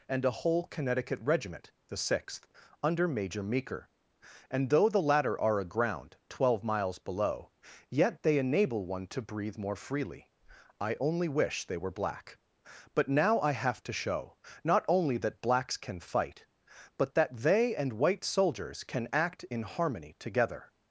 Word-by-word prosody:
and 130 Hz, 0 st, 0 dB
a 130 Hz, -, +5 dB
whole 165 Hz, +8 st, 0 dB
Connecticut 130 Hz, -8 st, -2 dB
regiment, -, -, -1 dB, 0.2 s
the -, -, -8 dB
Sixth, -, -, -2 dB, 0.3 s
under 170 Hz, +4 st, +2 dB
Major 105 Hz, -, -3 dB
Meeker; 125 Hz, +6 st, -3 dB, 0.6 s
and 130 Hz, 0 st, -1 dB
though 155 Hz, +8 st, +7 dB
the 210 Hz, -3 st, +3 dB
latter 145 Hz, -2 st, +3 dB
are 110 Hz, -2 st, +3 dB
aground, 105 Hz, +3 st, -2 dB
twelve 125 Hz, -5 st, +2 dB
miles 105 Hz, -4 st, -1 dB
below, -, -, -3 dB, 0.4 s
yet -, -, +2 dB
they 150 Hz, -2 st, +5 dB
enable 130 Hz, -, +2 dB
one 95 Hz, 0 st, -5 dB
to 130 Hz, -, -5 dB
breathe 105 Hz, -1 st, -7 dB
more 100 Hz, 0 st, -3 dB
freely. 135 Hz, +9 st, -6 dB, 0.5 s
I 105 Hz, +3 st, -1 dB
only 165 Hz, +5 st, +1 dB
wish 150 Hz, +1 st, 0 dB
they -, -, -4 dB
were 95 Hz, +2 st, -5 dB
black; -, -, -6 dB, 0.6 s
but -, -, +3 dB
now 155 Hz, +12 st, +5 dB
I 150 Hz, -, +3 dB
have 125 Hz, -3 st, -1 dB
to -, -, -7 dB
show, -, -, -3 dB, 0.3 s
not -, -, +4 dB
only 165 Hz, -7 st, +3 dB
that 110 Hz, -, -4 dB
blacks 125 Hz, +2 st, +2 dB
can 90 Hz, -, -9 dB
fight, -, -, -3 dB, 0.5 s
but 135 Hz, 0 st, 0 dB
that 155 Hz, -6 st, +3 dB
they 225 Hz, -, +4 dB
and 135 Hz, -4 st, -2 dB
white 165 Hz, -, +2 dB
soldiers 190 Hz, -4 st, 0 dB
can 120 Hz, -3 st, -4 dB
act 165 Hz, +4 st, +1 dB
in 120 Hz, -2 st, -5 dB
harmony 115 Hz, -, -3 dB
together." -, -, -1 dB
130 Hz, 160 wpm, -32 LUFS, 110-155 Hz, 0.6 s, though